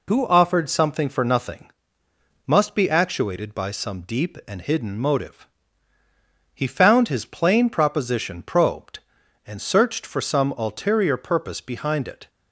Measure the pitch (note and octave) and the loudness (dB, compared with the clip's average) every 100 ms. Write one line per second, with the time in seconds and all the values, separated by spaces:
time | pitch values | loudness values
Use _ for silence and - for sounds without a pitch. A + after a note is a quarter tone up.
0 | - A#3+ B3+ F3+ E3+ F3 D3+ - D#3 C#3+ | 0 0 4 4 4 2 0 0 0 0
1 | D3 - A#2+ B2 - D2+ - _ _ _ | -2 0 2 0 0 -14 -18 _ _ _
2 | _ _ _ _ - D#3+ G#3 - F#3+ D#3+ | _ _ _ _ 2 2 2 0 2 2
3 | F3+ - G#2+ F#2 G#2+ G#2 G2 - A2+ F#2 | 0 -2 -2 -2 -8 -6 -6 -6 -8 -8
4 | F2 A#2 F3 - - G2 F#2 D#3 A2 G2+ | -4 -4 -4 -6 -12 -10 -4 -2 -2 -4
5 | C#3 C#3 E2 _ - _ _ _ _ _ | 0 0 -4 _ -20 _ _ _ _ _
6 | _ _ _ _ _ _ C3 - F#3+ A#3+ | _ _ _ _ _ _ -6 4 6 6
7 | A#3+ B2+ - - E3+ A3+ A#3+ - D3+ D3+ | 2 -2 -6 0 2 4 2 2 0 0
8 | A#2+ A#2+ - F2 - F3 D3 D#2 - - | -2 -4 -4 -10 -2 2 2 0 -14 -20
9 | _ _ _ _ - G2+ - F#3+ A#3 - | _ _ _ _ -16 -12 2 2 2 -2
10 | - C#3 - C#3+ C#3 - A2 - G3 A3 | -6 -6 0 0 0 0 -4 -2 -2 2
11 | F#3 B2+ - E3+ - - - A#2 D3 D3+ | 2 0 0 -2 -2 -10 -8 -6 -2 -2
12 | F#2+ - - _ _ | -4 -10 -20 _ _